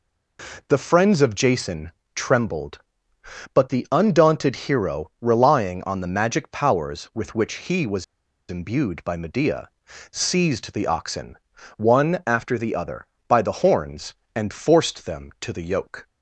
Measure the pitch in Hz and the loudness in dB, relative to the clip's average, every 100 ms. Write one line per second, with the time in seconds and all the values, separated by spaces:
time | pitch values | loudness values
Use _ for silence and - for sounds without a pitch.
0 | _ _ _ _ - - _ 139 - 170 | _ _ _ _ -20 -20 _ 0 4 4
1 | 196 180 135 101 127 123 - 82 85 _ | 6 4 2 4 2 2 -4 -8 -10 _
2 | _ - - 127 107 80 71 - _ _ | _ -12 0 2 2 -6 -8 -14 _ _
3 | _ _ - - - - 131 127 - 143 | _ _ -20 -20 0 2 2 -2 0 2
4 | 214 165 156 156 143 - - 135 90 73 | 4 6 4 4 -2 -4 -4 -2 -2 -4
5 | - _ 117 113 127 147 95 90 - 98 | -8 _ 0 4 6 4 0 -6 -6 -6
6 | 90 95 113 156 - - 143 95 71 73 | -4 -2 -2 -4 -8 -2 0 0 -2 -10
7 | - 113 104 110 104 - - 180 123 98 | -12 -10 -6 -2 -2 -4 -4 -4 -2 -6
8 | - _ _ _ - 90 87 127 120 82 | -8 _ _ _ -12 -10 -4 -4 -4 -4
9 | - 85 82 120 139 65 - _ _ - | -8 -8 -6 -2 -2 -4 -10 _ _ -20
10 | - - - 180 175 120 - 107 92 82 | -16 -8 -2 0 0 -2 -6 -6 -2 -4
11 | - - 58 - _ _ - - 110 127 | -6 -12 -12 -20 _ _ -20 -2 4 4
12 | 151 175 - 117 - 120 113 - 80 62 | 4 -2 -2 -2 -2 -4 -4 -4 -6 -10
13 | - _ _ 120 101 95 185 127 73 76 | -16 _ _ 2 2 2 2 2 -2 -12
14 | - _ _ 117 104 - - 165 - - | -16 _ _ -6 -6 -4 4 4 4 -8
15 | - 73 71 _ - 95 85 92 - - | -10 -10 -12 _ -10 -8 -4 -4 -4 -18
16 | - _ | -20 _